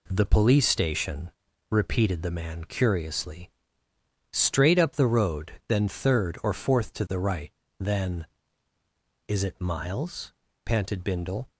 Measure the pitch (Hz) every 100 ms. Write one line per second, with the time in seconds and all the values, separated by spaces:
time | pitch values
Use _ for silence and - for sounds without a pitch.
0 | - 95 101 110 107 143 - - 82 -
1 | - 73 82 _ _ _ _ 107 101 -
2 | 107 85 87 87 82 82 80 - 123 95
3 | 80 - - 82 87 _ _ _ _ _
4 | _ _ _ - - - 139 180 160 -
5 | 127 117 98 76 76 - - 104 104 -
6 | 135 123 90 82 110 90 - 131 110 -
7 | 104 92 98 87 76 _ _ _ 98 101
8 | 92 87 - _ _ _ _ _ _ _
9 | _ _ - 104 95 - 90 82 87 101
10 | 170 - - _ _ _ - 113 95 98
11 | 90 90 87 101 131